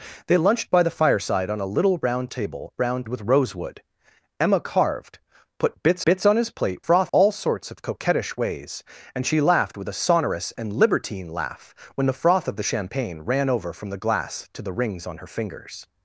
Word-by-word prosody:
They 180 - +5
lunched 200 +7 +2
by 180 - +7
the 170 -2 0
fireside 100 -9 +2
on 105 -1 -3
a 95 +1 -4
little 185 -2 +3
round 125 -1 -2
table, 105 -5 -7
round 125 -1 -2
with 115 -3 -6
rosewood. 130 -9 +1 0.6
Emma - - +4
carved, - - -1 0.4
put - - -1
bits 175 +2 +2
bits 185 +4 +3
on 205 +1 +7
his 230 0 +1
plate 90 - -3
froth 180 +1 +3
all 200 +3 +6
sorts 210 - -3
of - - -15
coquettish - - -1
ways, - - -4 0.3
and 125 0 -4
she 155 -1 +3
laughed 175 +4 +3
with - - -7
a - - -7
sonorous 165 - +1
and 110 -3 -7
libertine 100 - +1
laugh 85 - -6 0.2
when 135 - 0
the 130 -1 +1
froth 175 +7 +3
of - - -3
the 105 - -4
champagne 100 -6 -3
ran 135 +3 +1
over 105 -9 -1
from 105 - -10
the 100 -1 -7
glass 110 +1 -2
to - - -9
the 95 - -6
rings 100 -5 -3
on - - -8
her - - -14
fingers. - - -8
125 Hz, 200 wpm, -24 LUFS, 105-175 Hz, 0.6 s, by